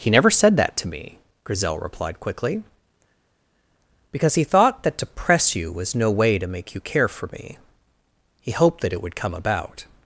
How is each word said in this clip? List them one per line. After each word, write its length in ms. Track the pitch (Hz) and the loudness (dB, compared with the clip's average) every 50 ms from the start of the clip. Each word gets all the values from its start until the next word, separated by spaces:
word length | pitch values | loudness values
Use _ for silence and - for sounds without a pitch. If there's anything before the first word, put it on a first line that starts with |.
"He 80 | - 117 | 2 6
never 220 | 104 120 190 220 | 4 6 6 6
said 260 | - - - 214 208 | 4 6 4 6 6
that 180 | 147 90 - - | 4 2 0 -2
to 100 | - - | -6 -8
me," 340 | 90 78 73 - - - - _ _ _ _ _ | -8 -10 -10 -14 -16 -20 -20 _ _ _ _ _
Grizel 340 | - 104 92 95 82 78 | -6 -4 -2 -2 -2 -4
replied 420 | 87 90 87 - - 90 82 - - | -4 -8 -10 -8 -6 -6 -8 -6 -8
quickly. 440 | - 107 95 - - 123 180 220 214 _ _ _ _ _ _ _ _ _ _ _ _ _ _ _ _ _ _ _ _ _ _ _ _ _ _ _ _ _ | -8 -8 -6 -4 -4 -4 -4 -6 -8 _ _ _ _ _ _ _ _ _ _ _ _ _ _ _ _ _ _ _ _ _ _ _ _ _ _ _ _ _
"Because 240 | - 139 160 156 - | -4 0 0 2 2
he 100 | 170 151 | 2 0
thought 380 | - - 185 220 262 247 - | 4 4 4 4 4 2 0
that 160 | - 156 - - | -4 -4 -4 -4
to 80 | - | -10
press 480 | - - - - - 175 165 - - - | -10 -10 -6 2 2 2 4 2 0 -2
you 180 | 95 82 82 | -2 -6 -6
was 220 | 85 85 92 - - | -6 -6 -6 -4 -2
no 160 | 120 113 110 | 0 0 2
way 260 | 101 101 110 113 104 | 2 4 4 2 2
to 100 | 92 90 | 0 -2
make 280 | 87 92 90 85 - - | -4 -6 -8 -10 -10 -12
you 60 | 98 | -12
care 280 | _ - - 156 123 104 | _ -4 0 0 0 0
for 180 | - - - - | -2 -8 -12 -12
me. 240 | - - - - - - - _ _ _ _ _ _ _ _ _ _ _ _ _ _ _ | -12 -14 -16 -16 -18 -20 -20 _ _ _ _ _ _ _ _ _ _ _ _ _ _ _
He 80 | _ 127 | _ -8
hoped 320 | 113 - 165 - - - | 0 4 2 2 2 0
that 100 | - 92 | -4 -4
it 80 | 92 95 | -4 -4
would 140 | 95 87 - | -8 -10 -8
come 180 | - - 101 | -6 -6 -6
about." 540 | 85 87 92 107 104 87 - - - - - - - _ _ | -6 -4 -2 -2 -2 -2 -4 -10 -16 -18 -20 -20 -20 _ _